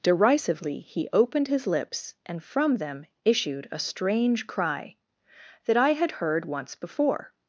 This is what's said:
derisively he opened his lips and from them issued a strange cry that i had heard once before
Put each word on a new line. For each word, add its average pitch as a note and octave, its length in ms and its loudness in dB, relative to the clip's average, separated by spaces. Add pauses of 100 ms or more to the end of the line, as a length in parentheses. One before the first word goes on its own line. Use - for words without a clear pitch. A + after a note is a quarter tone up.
derisively F3+ 760 2
he - 340 -4
opened A#3+ 340 2
his C4+ 200 -2
lips - 480 -4 (100)
and E3+ 180 -8
from C#4+ 340 0
them D3 280 -8 (180)
issued C#3+ 480 0
a D#3 80 -6
strange A3+ 680 0
cry D#3+ 480 -4 (720)
that A3+ 120 2
i C4+ 140 6
had D#4 220 0
heard E3 320 -2
once C#3+ 300 -8
before - 600 -2 (140)